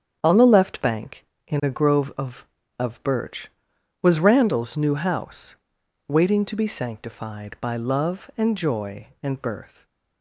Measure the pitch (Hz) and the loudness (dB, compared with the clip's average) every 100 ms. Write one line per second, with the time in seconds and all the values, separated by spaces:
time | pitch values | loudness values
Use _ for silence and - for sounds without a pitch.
0 | _ _ 160 196 247 208 185 - 123 110 | _ _ 4 6 8 8 4 -2 -4 -4
1 | - - _ _ _ 147 143 127 151 147 | -10 -18 _ _ _ -2 -2 0 2 2
2 | 139 - 135 120 _ _ _ - 123 - | 0 -6 -8 -10 _ _ _ -6 -6 -4
3 | - 127 - - - _ _ _ _ _ | -4 -4 -4 -14 -18 _ _ _ _ _
4 | 180 156 185 262 226 131 117 147 147 143 | 2 4 4 4 4 0 -4 -2 0 0
5 | 180 139 - - - - _ _ _ _ | -2 -4 -6 -16 -18 -20 _ _ _ _
6 | - 151 180 208 202 202 214 - 123 110 | -2 2 2 2 0 -4 -4 -4 -8 -8
7 | 117 - 110 107 104 - 123 117 117 135 | -14 -10 -12 -10 -12 -8 -4 -4 -2 0
8 | 160 190 - - 220 208 160 113 101 101 | -2 -6 -12 -2 -2 0 -2 -2 -6 -10
9 | - _ 143 135 120 101 - _ _ _ | -16 _ -6 -4 -6 -8 -12 _ _ _
10 | _ _ | _ _